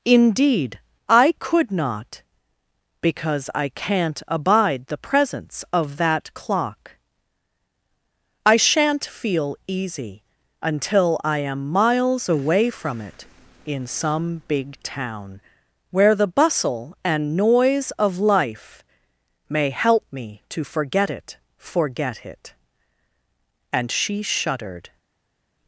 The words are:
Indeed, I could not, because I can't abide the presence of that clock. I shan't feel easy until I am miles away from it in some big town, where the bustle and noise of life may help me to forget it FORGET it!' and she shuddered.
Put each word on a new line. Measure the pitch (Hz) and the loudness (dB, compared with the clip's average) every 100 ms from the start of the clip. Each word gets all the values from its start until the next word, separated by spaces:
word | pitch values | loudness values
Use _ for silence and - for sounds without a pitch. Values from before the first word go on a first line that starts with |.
Indeed, | 240 247 233 208 285 233 127 - _ _ - | 6 6 6 4 2 2 -2 -8 _ _ 4
I | 226 285 - | 6 6 2
could | - 339 240 | 0 0 0
not, | 185 135 107 120 - _ _ _ _ _ _ _ _ | -2 -2 -4 -10 -20 _ _ _ _ _ _ _ _
because | 170 - 165 147 - | -4 -2 -4 -4 -4
I | - 143 | -6 -6
can't | - - 196 165 147 - | -6 -2 0 0 -4 -6
abide | 160 151 220 202 131 127 | -2 4 4 4 -2 -6
the | 147 | -10
presence | - 277 285 127 - - - | 0 0 2 -4 -12 -16 -2
of | 175 147 143 | -2 -2 -2
that | 165 160 - | 0 0 -4
clock. | - - 190 120 - - _ _ _ _ _ _ _ _ _ _ _ _ _ _ _ 214 | -16 -4 -2 -2 -8 -20 _ _ _ _ _ _ _ _ _ _ _ _ _ _ _ 4
I | 226 | 4
shan't | - 311 302 294 | 4 2 2 0
feel | - - 220 170 143 - - | -6 -8 -2 -2 -2 -6 -6
easy | 185 190 - 113 95 _ _ _ _ | -6 -6 -8 -12 -14 _ _ _ _
until | 156 151 - 208 175 165 | -4 -4 0 2 2 0
I | 156 151 | 0 -2
am | 143 135 139 | -2 -4 -2
miles | 180 226 247 254 254 - | 2 2 2 0 -2 0
away | 156 139 180 240 | 0 2 2 2
from | - 151 117 | -2 -8 -6
it | 104 - - - - _ - | -10 -14 -20 -20 -20 _ -8
in | 139 123 | -8 -6
some | - 156 156 170 165 - | -4 -2 -2 -4 -6 -4
big | 147 135 143 | -4 -4 -12
town, | - 139 123 110 98 95 _ _ _ _ _ | -12 -8 -8 -8 -12 -16 _ _ _ _ _
where | 180 208 202 | 4 4 4
the | 202 | 2
bustle | 185 311 - 151 120 127 - | 2 2 2 -2 -4 -10 -6
and | 180 156 151 165 | -2 0 0 2
noise | 214 240 254 277 262 | 4 4 4 0 -4
of | - 208 180 | -2 -2 2
life | 208 196 131 104 - - _ _ _ _ _ _ _ | 2 2 0 -6 -18 -20 _ _ _ _ _ _ _
may | 151 143 | -2 -2
help | 131 226 226 _ | 0 2 2 _
me | 135 113 104 _ | -10 -10 -12 _
to | - | -8
forget | 147 156 143 190 196 | -4 -4 -2 0 -2
it | 113 - - _ _ | -4 -12 -20 _ _
FORGET | - 175 147 123 135 117 98 | -4 -2 -2 -2 -6 -6 -14
it!' | - - _ _ _ _ _ _ _ _ _ _ _ _ | -16 -20 _ _ _ _ _ _ _ _ _ _ _ _
and | 135 120 | -4 -4
she | - - 202 | -4 -4 -4
shuddered. | 208 - 170 131 104 87 - _ _ _ _ _ _ _ | -4 -4 -4 -6 -8 -12 -16 _ _ _ _ _ _ _